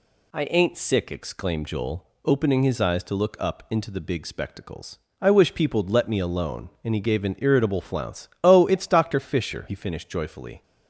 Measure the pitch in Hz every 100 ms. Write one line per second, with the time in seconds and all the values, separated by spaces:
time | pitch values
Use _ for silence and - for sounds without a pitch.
0 | _ _ _ 156 147 175 175 - - 127
1 | - 71 - - 92 80 76 73 64 82
2 | _ _ - 139 151 131 135 117 95 90
3 | - 98 107 - 90 - - 110 101 95
4 | 80 85 - - 67 - - - - -
5 | _ _ 196 202 165 - 151 113 92 113
6 | - 104 87 87 80 58 - _ 117 107
7 | 110 107 98 92 139 135 110 95 - 85
8 | 60 - - _ 180 185 170 185 - 170
9 | 151 143 - 135 - - - 98 101 80
10 | - 90 76 - 60 53 _ _